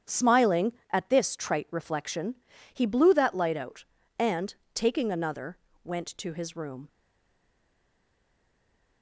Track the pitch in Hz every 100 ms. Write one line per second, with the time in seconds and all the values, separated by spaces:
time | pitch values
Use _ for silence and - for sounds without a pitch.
0 | - - 240 247 233 170 214 - _ 190
1 | - 262 - - - 151 - 165 - 151
2 | - 170 180 254 _ - - - 233 240
3 | 339 302 262 180 165 156 123 - - _
4 | _ - 226 170 196 - _ - 233 277
5 | 233 175 165 139 131 180 _ _ 165 175
6 | 160 - 180 160 165 165 151 131 147 _
7 | _ _ _ _ _ _ _ _ _ _
8 | _ _ _ _ _ _ _ _ _ _